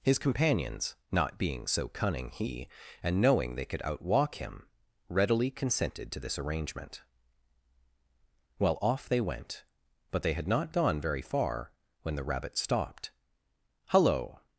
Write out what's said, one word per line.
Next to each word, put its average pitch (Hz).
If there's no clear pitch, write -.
His 135
companions, 110
not 85
being 67
so 67
cunning 65
he, 64
and 90
knowing 87
they 65
could -
outwalk 98
him, 50
readily 113
consented 80
to -
this -
arrangement. 76
Well, 87
off 120
they 123
went; 73
but 90
they 80
had 78
not 151
gone 101
very 73
far 65
when 76
the 71
rabbit 67
stopped. -
"Hullo!" 80